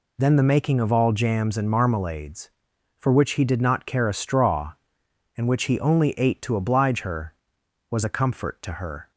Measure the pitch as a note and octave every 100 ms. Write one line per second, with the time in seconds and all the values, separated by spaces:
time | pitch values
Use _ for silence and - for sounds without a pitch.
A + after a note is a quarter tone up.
0 | _ - C3+ D3 C3+ D3 - C3 A2 A2+
1 | A#2 G#2 A#2 A2+ A2 G#2 G#2 A2 B2 G#2+
2 | F2+ D#2+ D2 D#2+ - _ _ _ _ _
3 | C3+ C3 C#3+ - B2+ B2 B2 B2+ - C3
4 | A2+ G2 - C3 A#2 D#2 D2+ - _ _
5 | _ _ _ - A#2+ B2+ - B2 D3 E3
6 | D3+ - B2+ - - A2 F#2 B2+ C3+ A#2+
7 | F#2+ D#2+ D#2 _ _ _ _ _ _ A#2
8 | G#2+ - C3 - D2+ - - E2 F2 D2+
9 | -